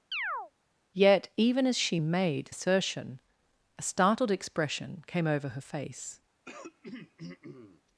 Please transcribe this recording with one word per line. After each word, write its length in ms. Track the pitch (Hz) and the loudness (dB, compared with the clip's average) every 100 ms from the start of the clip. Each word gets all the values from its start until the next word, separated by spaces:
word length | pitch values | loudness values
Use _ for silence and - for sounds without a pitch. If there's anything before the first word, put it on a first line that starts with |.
| _ 1077 784 554 349 _ _ _ _ | _ -6 -4 -4 -8 _ _ _ _
Yet, 340 | 185 196 190 - - | 6 6 6 2 2
even 300 | 226 254 262 | 4 4 2
as 100 | 240 | 2
she 220 | - 170 | 0 0
made 540 | 156 175 185 135 139 | 2 2 2 0 -6
assertion, 720 | - 180 190 180 - - 127 _ _ _ _ _ - | -4 2 2 2 -6 -10 -14 _ _ _ _ _ -10
a 40 | |
startled 500 | - - 185 226 240 | -6 4 4 4 0
expression 720 | 190 - - 147 - 135 185 - | -2 -2 -2 -2 -2 -8 -12 -6
came 200 | 175 160 | -2 0
over 240 | 147 139 | 0 -2
her 100 | 117 | -8
face. 600 | - 151 131 - - - _ _ - - 339 _ 220 226 165 _ 170 180 - 135 104 82 _ | -8 -8 -8 -10 -14 -16 _ _ -18 -16 -16 _ -16 -14 -16 _ -14 -14 -16 -18 -20 -20 _